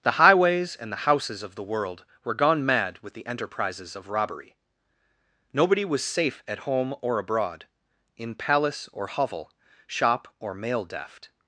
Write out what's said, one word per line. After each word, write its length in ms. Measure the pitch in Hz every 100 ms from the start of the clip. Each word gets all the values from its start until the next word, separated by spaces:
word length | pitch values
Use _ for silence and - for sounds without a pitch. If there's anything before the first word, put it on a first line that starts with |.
The 80 | 123
highways 640 | 131 170 190 175 175 175
and 160 | - 113
the 160 | 101 -
houses 360 | 147 - 101
of 100 | 101
the 160 | 110 98
world 360 | 110 98 90 _ _
were 100 | 120
gone 320 | 113 147 160
mad 320 | 135 123 95 87
with 100 | 101
the 120 | - 113
enterprises 680 | 120 110 - 101 92 87
of 140 | 98 92
robbery. 460 | 107 107 76 - _ _ _ _ _ _ _ _ _ _
Nobody 320 | 135 175 196
was 200 | 196 139
safe 380 | - - 156 - -
at 120 | 104
home 360 | - 131 131 135
or 180 | 123 113
abroad, 460 | 95 110 98 82 - _ _ _ _
in 180 | - 117
palace 540 | 113 - 147 147 143 -
or 140 | - 98
hovel, 440 | - 135 85 76 _ _ _ -
shop 420 | - 123 120 - _
or 140 | 110
mail 320 | 95 113 123
deft. 460 | 87 - 71 - - _